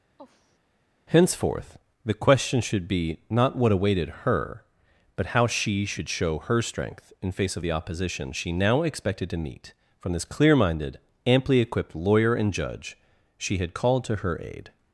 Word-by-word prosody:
Henceforth, 170 +2 +3 0.3
the - - 0
question 135 -2 +4
should 105 -5 -3
be 85 -4 -3
not 125 +5 +3
what 120 -4 +4
awaited 95 -5 +1
her, - - -1 0.5
but - - -3
how 120 0 +3
she 105 -3 0
should - - -5
show 80 -2 -2
her 115 +7 0
strength 110 - -7
in 95 - -4
face 100 -1 -2
of - - -7
the 85 0 -3
opposition 80 -3 -5
she 85 - -4
now 100 - +2
expected 105 - -4
to 85 - -4
meet 75 -6 -10 0.3
from - - -6
this 85 -1 -3
clear 150 - +5
minded, 80 - 0 0.3
amply 130 +1 +5
equipped 105 -8 -2
lawyer 105 +7 +3
and 105 -5 0
judge - - -7 0.4
she 100 - -3
had 90 -2 -5
called 125 0 +2
to 110 -4 -2
her - - -4
aid. - - -14
100 Hz, 165 wpm, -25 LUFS, 85-120 Hz, 0.5 s, clear